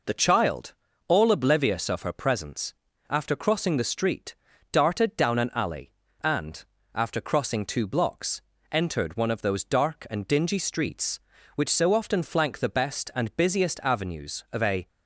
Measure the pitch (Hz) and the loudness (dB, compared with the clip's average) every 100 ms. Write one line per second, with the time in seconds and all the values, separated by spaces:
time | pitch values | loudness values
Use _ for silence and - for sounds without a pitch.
0 | - - - 196 185 65 - _ _ _ | -4 0 4 4 4 0 -10 _ _ _
1 | - 180 226 180 127 151 135 87 - 92 | 2 4 6 4 4 4 4 0 -2 -2
2 | 90 - 139 120 73 - - _ _ _ | -2 -2 -2 -2 -4 -10 -12 _ _ _
3 | _ 151 - 143 - 214 190 147 117 - | _ -4 -2 -2 0 0 2 0 0 0
4 | 185 - - - _ _ _ 156 151 - | -2 -2 -10 -20 _ _ _ 2 2 2
5 | 226 - 131 120 120 120 95 76 67 _ | 0 2 2 2 0 -2 -2 -4 -12 _
6 | _ _ 156 139 78 71 - _ _ 104 | _ _ -2 -2 -4 -12 -18 _ _ -4
7 | - 113 - 151 131 110 101 123 101 151 | -4 -4 0 0 0 -4 -2 -2 -2 0
8 | 165 - - - _ _ _ 156 170 - | 0 -2 -10 -10 _ _ _ -2 0 -2
9 | 82 78 113 113 104 98 - 131 151 151 | -2 0 -2 0 0 -2 0 0 0 -4
10 | - 107 98 147 165 196 - - 131 - | -8 -8 0 2 2 -2 -4 -4 -4 -4
11 | - - _ _ - - 143 - 170 214 | -8 -8 _ _ -12 -4 -2 2 2 2
12 | - 190 165 165 151 - 117 131 139 - | 0 -2 0 0 0 -2 -2 0 -2 -4
13 | - 127 113 - 180 190 180 - 135 117 | -6 -4 -4 0 0 2 -2 -2 -2 0
14 | 92 80 71 - - 113 110 95 - _ | -2 -6 -8 -12 -8 -2 0 0 -4 _